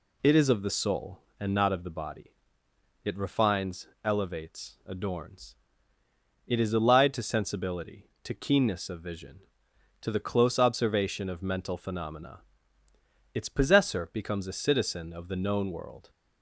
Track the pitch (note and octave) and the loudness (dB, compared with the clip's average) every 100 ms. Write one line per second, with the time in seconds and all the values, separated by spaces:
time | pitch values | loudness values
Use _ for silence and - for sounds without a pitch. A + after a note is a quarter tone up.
0 | _ _ C#3 D#3 C#3 A2 G2 - G#2+ E2+ | _ _ 4 6 6 4 4 2 0 0
1 | F#2 F#2 _ _ G2+ G2+ G2+ F#2 F2 D#2+ | -4 -16 _ _ 0 2 2 2 -4 -8
2 | D#2 D2 - _ _ _ _ _ _ _ | -8 -10 -20 _ _ _ _ _ _ _
3 | G#2+ F#2 G2 - G#2+ G2+ F#2+ F2 - _ | -6 -4 -4 2 2 2 -2 -8 -16 _
4 | A2 G#2 F#2+ E2+ D#2+ - - _ - F#2 | -2 -2 -2 -6 -10 -14 -18 _ -12 -6
5 | G2 F2 D#2 G2 - _ _ _ _ _ | -6 -6 -10 -18 -20 _ _ _ _ _
6 | _ _ _ _ - A#2 A2 A2 A2+ B2+ | _ _ _ _ -4 0 2 2 6 6
7 | C#3 C3 - A2+ G2+ F#2+ F#2 F2+ E2 - | 4 0 -4 -2 -2 -4 -4 -4 -8 -14
8 | _ _ - - - C#3+ B2 F2+ - F2 | _ _ -10 -10 2 2 4 0 -8 -8
9 | E2+ E2 D2 - _ _ _ _ _ _ | -8 -10 -12 -20 _ _ _ _ _ _
10 | - G#2+ - A#2+ B2 B2 B2 - A2+ G#2 | -4 -4 0 4 4 6 2 4 2 2
11 | G2 - F#2+ F2 F#2+ F#2 F2+ F2+ - F2+ | 0 -2 -4 -4 -2 -4 -4 -6 -6 -6
12 | D#2 D#2 D2 - _ _ _ _ _ _ | -6 -10 -14 -18 _ _ _ _ _ _
13 | _ _ _ A2+ - - C#3 G3 - F#2 | _ _ _ -8 -4 0 6 6 6 -4
14 | E2 A2+ G2+ G2+ F#2+ - - C#3 G2+ F2 | -4 -6 -4 -4 -4 -4 0 0 0 -6
15 | E2 E2+ F2 F#2 G2 G2+ G2 E2+ - C2 | -10 -10 -6 -4 0 0 -2 -6 -12 -16
16 | _ _ _ _ | _ _ _ _